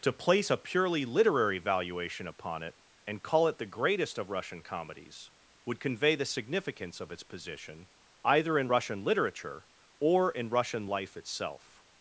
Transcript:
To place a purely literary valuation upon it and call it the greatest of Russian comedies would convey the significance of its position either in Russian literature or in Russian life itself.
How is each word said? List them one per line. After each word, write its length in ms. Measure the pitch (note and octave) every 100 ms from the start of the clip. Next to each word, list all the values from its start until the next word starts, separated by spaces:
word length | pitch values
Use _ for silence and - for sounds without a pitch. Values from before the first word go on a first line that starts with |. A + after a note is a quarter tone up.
To 100 | C3+
place 380 | - - G3 -
a 80 | B2+
purely 480 | - F#3 F#3 E3
literary 540 | B2 C3+ A3 C#3+ G#2+ F#2
valuation 680 | F#2+ F#2 F2+ F2 F2 - F2+
upon 360 | - F#2 D#2+
it 120 | D#2+ - _ _
and 160 | - G#2+
call 260 | - D#3+ E3
it 120 | -
the 80 | G#2+
greatest 500 | G#2+ C#3+ G3+ D#3 -
of 140 | F#2+
Russian 300 | F#2+ - E2+
comedies 680 | - F2 E2+ E2+ D#2+ - - _ _ _
would 160 | - A#2+
convey 360 | C#3+ A2+ D3
the 100 | D#3
significance 760 | C3+ - A2 F3+ D#3+ - F2+ -
of 120 | F2
its 100 | E2+
position 680 | - F#2 F2 D2+ - D#2+ F#2 _ _ _
either 340 | A#2 D3 D#3+ D3+
in 120 | B2+
Russian 360 | B2 - G2+
literature 600 | A#2 G#3 A2+ - - C#2 - _ _ _
or 320 | D3+ F#3 F#3
in 200 | B2 A#2
Russian 360 | A#2+ A#2+ A#2
life 320 | G2 G2 F#2+ -
itself. 680 | - - F2+ C#2+ - - _ _